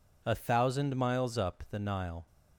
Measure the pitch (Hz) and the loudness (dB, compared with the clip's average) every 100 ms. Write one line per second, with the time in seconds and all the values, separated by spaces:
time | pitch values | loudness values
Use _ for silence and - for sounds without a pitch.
0 | _ - 117 110 - 120 131 131 143 131 | _ -8 -2 -2 2 4 4 2 0 0
1 | 123 127 127 117 90 - - 107 101 95 | 0 0 0 0 -2 -4 -8 -4 -2 -2
2 | 90 85 - - _ | -4 -6 -14 -20 _